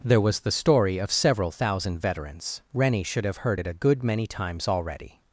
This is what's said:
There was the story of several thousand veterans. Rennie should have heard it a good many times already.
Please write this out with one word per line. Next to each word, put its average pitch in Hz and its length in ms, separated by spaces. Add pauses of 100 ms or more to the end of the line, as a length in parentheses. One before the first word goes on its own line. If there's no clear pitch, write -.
There 117 180
was 104 180
the - 120
story 104 460
of 98 140
several 104 400
thousand 95 480
veterans. 80 640 (100)
Rennie 123 300
should 107 200
have 98 220
heard 101 160
it 87 80
a 85 80
good 135 300
many 110 240
times 90 400
already. 82 520 (120)